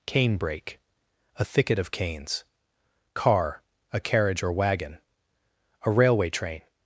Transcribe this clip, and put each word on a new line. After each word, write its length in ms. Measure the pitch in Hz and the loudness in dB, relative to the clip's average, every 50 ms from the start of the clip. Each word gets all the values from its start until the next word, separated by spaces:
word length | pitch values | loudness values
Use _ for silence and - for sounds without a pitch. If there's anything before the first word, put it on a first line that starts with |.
| _ | _
Cane 320 | - - 139 127 117 107 | 0 0 2 2 2 2
brake, 420 | 90 92 80 76 78 _ - - _ _ _ _ _ _ _ _ _ _ _ _ | 0 -2 -4 -6 -8 _ -16 -16 _ _ _ _ _ _ _ _ _ _ _ _
a 80 | - 123 | -6 -6
thicket 340 | - - 143 131 - 117 95 | 0 2 0 2 2 0 0
of 120 | 90 - | 0 -4
canes. 520 | - - 98 85 80 76 71 - - - - _ _ _ _ _ _ _ _ _ _ _ _ _ _ | -4 -6 -6 -6 -6 -10 -8 -8 -10 -10 -10 _ _ _ _ _ _ _ _ _ _ _ _ _ _
Car, 500 | - - 127 107 92 82 76 - - _ _ _ _ _ _ | 0 2 4 4 4 2 -2 -6 -12 _ _ _ _ _ _
a 80 | - 104 | -6 -6
carriage 440 | - - - 113 104 101 92 85 - | -2 0 2 2 2 2 0 -2 -2
or 80 | 90 | -2
wagon 460 | 87 92 98 101 98 90 82 73 80 - _ _ _ _ _ _ _ _ _ _ _ _ _ _ _ _ - | 0 0 0 0 0 -2 -4 -12 -12 -20 _ _ _ _ _ _ _ _ _ _ _ _ _ _ _ _ -2
a 80 | 113 | 2
railway 380 | 104 113 123 127 120 104 92 82 | 4 4 6 6 4 2 0 -2
train. 320 | - - 95 85 80 80 _ _ _ _ _ | -4 -6 -8 -8 -10 -12 _ _ _ _ _